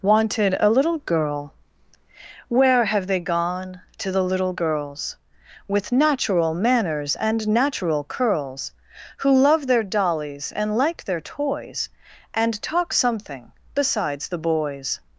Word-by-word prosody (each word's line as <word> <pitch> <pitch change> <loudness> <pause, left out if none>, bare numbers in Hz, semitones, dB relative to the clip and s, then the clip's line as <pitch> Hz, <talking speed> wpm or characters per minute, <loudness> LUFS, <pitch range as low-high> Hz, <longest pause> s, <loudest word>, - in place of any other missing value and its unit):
WANTED 210 -1 +3
A 210 - +5
LITTLE 275 +10 +3
GIRL 150 - -2 0.9
Where 255 -1 +5
have 205 -2 0
they 190 -1 0
gone 180 +1 -3 0.2
to 190 - -3
the 190 0 +1
little 185 0 0
girls 150 -4 -3 0.5
With 205 +2 -1
natural 245 - +2
manners 175 - +1
and 220 0 -1
natural 215 - +1
curls; 145 - -2 0.5
Who 275 - +2
love 280 +2 +5
their 245 -3 +4
dollies 165 -8 -2
and 210 0 -1
like 295 +8 0
their 180 -5 -3
toys, 285 - -4 0.4
And 225 -1 0
talk 350 +2 -1
something 205 - 0 0.2
besides 205 - 0
the 175 - -4
boys? 155 -4 -2
195 Hz, 125 wpm, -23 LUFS, 160-245 Hz, 0.9 s, A